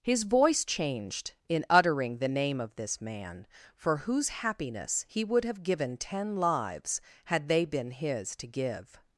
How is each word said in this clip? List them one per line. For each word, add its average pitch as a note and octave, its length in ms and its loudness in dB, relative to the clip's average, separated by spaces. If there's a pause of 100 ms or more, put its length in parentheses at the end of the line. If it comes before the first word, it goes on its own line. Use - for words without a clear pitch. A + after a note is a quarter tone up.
His A#3+ 200 2
voice C4 420 4
changed B2 680 -4 (120)
in D#3+ 220 0
uttering D3 480 6
the C3 180 0
name C#3 240 0
of A2+ 160 -6
this - 240 -6
man, G2+ 460 -10 (300)
for D#3 220 0
whose C4 440 -2
happiness C3+ 640 -4
he A3 180 -2
would A#3 180 4
have G#3 220 -6
given D3+ 320 0
ten G3+ 400 -6
lives C3 640 0 (240)
had D3+ 240 -2
they E3 160 4
been C3+ 260 -4
his B2+ 460 -4
to - 100 -12
give. A#2 540 -6 (160)